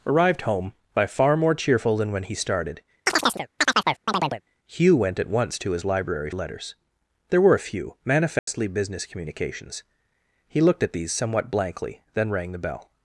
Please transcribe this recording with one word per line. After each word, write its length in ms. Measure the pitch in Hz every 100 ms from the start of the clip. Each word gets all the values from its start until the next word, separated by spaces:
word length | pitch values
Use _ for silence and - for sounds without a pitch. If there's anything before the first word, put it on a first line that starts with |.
Arrived 360 | - 147 180 175
home, 320 | - 98 92 _ _
by 120 | -
far 320 | 101 - 135 156
more 180 | 160
cheerful 420 | 160 - 120 117 107
than 140 | 107
when 120 | 101
he 120 | 95
started, 460 | 104 - 95 82 78 _ _ - 349 240 - 143 _ 294 226 175 131 - 190 156 117 _ _ _
Hugh 300 | - 175 151
went 220 | 95 92
at 120 | -
once 280 | 110 113 -
to 140 | 104
his 120 | 87
library 460 | 95 95 90 78 76
letters. 440 | 90 82 - - - _ _ _ _ _
There 120 | 180
were 120 | 190
a 160 | 135 -
few, 260 | 98 - -
manifestly 640 | 123 143 165 - - - 107
business 360 | 95 101 92
communications. 800 | - 98 78 - 80 - - - _ _ _ _ _ _ _
He 140 | 147
looked 200 | 165 170
at 100 | 101
these 200 | 85 82
somewhat 380 | - 117 110 -
blankly, 520 | 104 92 - - - _
then 160 | - 110
rang 220 | 101 87
the 60 | 90
bell. 320 | 85 67 - _